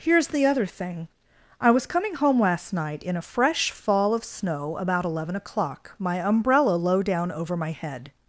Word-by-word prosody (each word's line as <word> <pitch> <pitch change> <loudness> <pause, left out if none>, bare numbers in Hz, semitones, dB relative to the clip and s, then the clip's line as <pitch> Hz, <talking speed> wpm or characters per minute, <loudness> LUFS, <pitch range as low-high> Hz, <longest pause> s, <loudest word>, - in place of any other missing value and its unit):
Here 335 +1 +5
is 330 - +3
the 280 -2 +3
other 270 -5 +2
thing. 175 -3 -9 0.5
I 240 - +5
was 245 +2 +5
coming 355 +2 -2
home 275 -4 +4
last 180 -2 0
night 155 -4 -4
in 180 0 -3
a 170 - -4
fresh 265 - +1
fall 205 +1 +1
of 230 - -4
snow 160 -5 -5
about 180 -1 -1
eleven 165 +2 -4
o'clock, 200 -6 -5
my 180 -2 -2
umbrella 225 +2 +4
low 180 +3 +2
down 180 -3 -1
over 165 +2 -5
my 160 -2 -3
head. 145 -3 -10
185 Hz, 195 wpm, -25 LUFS, 170-240 Hz, 0.5 s, Here